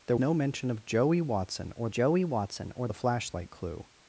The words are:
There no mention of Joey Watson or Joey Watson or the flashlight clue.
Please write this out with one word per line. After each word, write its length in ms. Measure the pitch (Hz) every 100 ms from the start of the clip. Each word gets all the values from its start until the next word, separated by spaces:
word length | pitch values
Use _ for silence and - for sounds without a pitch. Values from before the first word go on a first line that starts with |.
| -
There 100 | 120
no 140 | 131
mention 380 | 165 139 - 127
of 160 | 110 -
Joey 340 | 113 139 170
Watson 520 | 156 104 92 - 98 -
or 140 | 113
Joey 320 | 117 127 180
Watson 480 | 180 120 101 - 101 123
or 140 | 123
the 80 |
flashlight 560 | 107 123 120 - 87 90
clue. 400 | - 90 82 - _